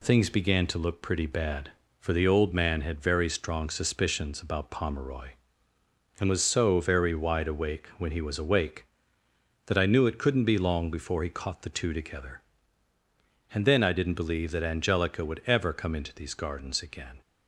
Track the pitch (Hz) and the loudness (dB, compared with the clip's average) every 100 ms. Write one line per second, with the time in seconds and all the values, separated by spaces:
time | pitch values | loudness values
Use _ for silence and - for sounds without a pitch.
0 | - 120 98 107 92 95 87 87 85 85 | 6 4 4 0 2 2 2 0 -2 -4
1 | - 87 78 82 78 71 71 - _ _ | -4 -2 -2 -2 -4 -4 -10 -18 _ _
2 | - 87 92 101 101 85 85 80 76 76 | -2 2 6 6 4 2 2 0 -4 -2
3 | 90 87 85 - - 80 78 - 87 - | 0 2 0 -2 -4 -4 -4 -4 -6 -2
4 | 90 - 76 71 78 78 76 - 78 71 | -2 -2 -6 -8 -6 -6 -6 -6 -6 -4
5 | 65 65 67 - _ _ _ _ _ _ | -8 -10 -14 -20 _ _ _ _ _ _
6 | _ - 98 92 - 127 113 90 85 90 | _ -2 0 2 2 4 6 4 4 4
7 | 87 80 80 82 78 76 78 76 - - | 4 0 0 0 -2 -2 -4 -6 -12 -6
8 | 85 82 76 73 78 101 78 - _ _ | -4 -4 -4 -6 2 2 2 -8 _ _
9 | _ _ _ _ _ _ - 98 95 123 | _ _ _ _ _ _ -2 2 4 4
10 | 123 - 147 135 113 104 90 85 82 80 | 4 2 0 2 2 2 2 0 -2 -6
11 | - 87 85 - 95 87 - - 90 78 | -4 -2 -2 -6 -8 -8 -8 -4 -4 -4
12 | 76 73 69 - _ _ _ _ _ _ | -8 -12 -12 -16 _ _ _ _ _ _
13 | _ _ _ _ _ 110 101 139 98 90 | _ _ _ _ _ 0 4 4 4 2
14 | 90 85 82 82 82 82 82 80 80 92 | 0 -2 -2 -2 -2 -2 -2 -2 0 2
15 | 85 - 78 80 - 120 87 78 87 78 | 0 -2 -6 -6 0 0 0 -4 -4 -4
16 | 73 - 73 - 80 71 67 - - - | -6 -12 -12 -8 -8 -8 -8 -8 -8 -16
17 | 64 67 _ _ | -16 -18 _ _